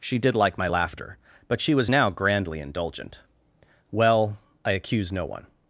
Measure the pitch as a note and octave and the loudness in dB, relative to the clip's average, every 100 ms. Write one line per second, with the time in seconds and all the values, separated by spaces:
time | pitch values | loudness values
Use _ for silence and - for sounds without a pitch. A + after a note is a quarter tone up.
0 | - B2+ B2+ A2+ G2+ - F#2 F2 E2+ - | -2 0 2 4 2 2 0 0 -2 -6
1 | - - _ - _ A#2+ - C#3+ A#2+ C#3 | -16 -18 _ -20 _ -2 2 2 4 4
2 | A2 E2 G2 G2+ F2+ D#2+ C#2+ F2 E2 - | 2 2 0 2 -2 -6 -8 -6 -6 -8
3 | G1+ - _ _ _ _ _ _ _ G#2 | -16 -18 _ _ _ _ _ _ _ 2
4 | A2+ A2+ G#2+ G#2 _ _ - F#2+ - A2+ | 4 4 2 -4 _ _ -4 -2 0 -2
5 | F2+ F#2 D#2+ G1+ - _ | -2 -4 -6 -10 -16 _